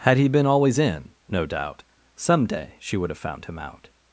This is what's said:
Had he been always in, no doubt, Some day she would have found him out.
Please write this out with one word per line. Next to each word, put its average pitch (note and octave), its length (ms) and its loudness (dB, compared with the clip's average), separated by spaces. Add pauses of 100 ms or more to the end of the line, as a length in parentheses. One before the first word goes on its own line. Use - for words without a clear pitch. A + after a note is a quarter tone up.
Had B2+ 160 4
he C#3 100 4
been C#3 200 2
always C#3 320 4
in, E2 320 -2 (160)
no F2 180 -2
doubt, D2 380 -8 (320)
Some D#3+ 320 0
day - 320 -8
she - 160 -8
would F2+ 140 -2
have E2+ 80 -8
found D2+ 300 -10
him E2+ 120 -12
out. C#2+ 300 -16 (240)